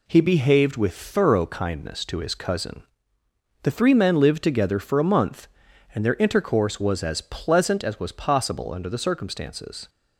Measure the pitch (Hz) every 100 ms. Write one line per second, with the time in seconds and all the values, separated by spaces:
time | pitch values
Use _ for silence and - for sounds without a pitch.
0 | _ 165 165 175 127 143 139 123 101 -
1 | - 202 185 101 82 - 87 78 53 -
2 | - 85 - - - 87 - - _ _
3 | _ _ _ _ _ _ 147 - 247 254
4 | 185 165 143 156 170 120 95 101 - 139
5 | 165 196 98 - - _ _ _ _ 113
6 | 110 - 214 214 - 113 104 - 101 95
7 | 82 80 - - - 170 180 202 110 104
8 | 90 - - 139 - 69 57 87 90 120
9 | - 175 - - 73 - - - - _
10 | _